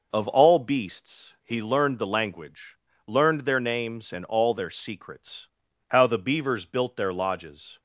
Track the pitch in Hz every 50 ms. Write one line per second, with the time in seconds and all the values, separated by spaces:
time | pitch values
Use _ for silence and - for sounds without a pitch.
0 | _ _ - 107 104 - - 131 143 165 175 160 123 110 143 131 104 - - -
1 | _ - - - - - _ _ _ _ 117 117 107 110 131 143 143 143 131 104
2 | 107 98 104 110 110 104 87 85 78 71 _ - - - _ _ _ _ _ _
3 | _ - 107 131 151 160 160 147 127 139 135 127 123 120 117 120 117 113 113 113
4 | 110 - 90 90 90 - 110 110 113 120 113 104 92 82 - - - - 104 90
5 | - - 71 - - - - - - _ _ _ _ _ _ _ _ _ - 131
6 | 127 120 117 104 90 127 143 160 139 135 123 104 85 _ - 127 123 123 _ -
7 | 104 95 90 90 92 95 92 90 82 78 73 76 - - - _